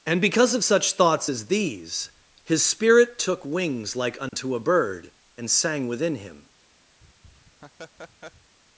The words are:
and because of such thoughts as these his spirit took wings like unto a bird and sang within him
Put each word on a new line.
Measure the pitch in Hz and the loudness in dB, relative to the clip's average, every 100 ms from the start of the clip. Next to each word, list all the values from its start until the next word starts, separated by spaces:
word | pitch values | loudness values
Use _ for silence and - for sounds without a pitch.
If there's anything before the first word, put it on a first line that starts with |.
and | - 175 | 0 0
because | 196 220 247 | 2 4 2
of | 240 | 2
such | - 196 - | 2 2 2
thoughts | - 170 156 - | 4 4 4 -2
as | 123 107 | -6 -2
these | 208 185 95 82 - - _ _ _ | -2 -2 -6 -10 -10 -10 _ _ _
his | - 160 | -2 0
spirit | - - 226 233 240 - | 0 2 6 6 6 2
took | - 180 139 | -4 -4 -4
wings | 170 175 123 104 123 | -4 -2 -4 -6 -4
like | 123 - | -4 -4
unto | 135 - 131 | -10 -8 -4
a | 123 | -4
bird | 113 175 113 90 78 _ _ - | 2 2 0 -6 -14 _ _ -12
and | 117 | -2
sang | - 165 151 123 | 0 0 -4 -4
within | 120 165 131 | -2 -4 -4
him | 95 73 - _ _ _ _ _ - _ - _ _ _ 143 _ 160 _ 156 _ 160 _ _ _ _ | -10 -18 -20 _ _ _ _ _ -20 _ -20 _ _ _ -20 _ -20 _ -20 _ -20 _ _ _ _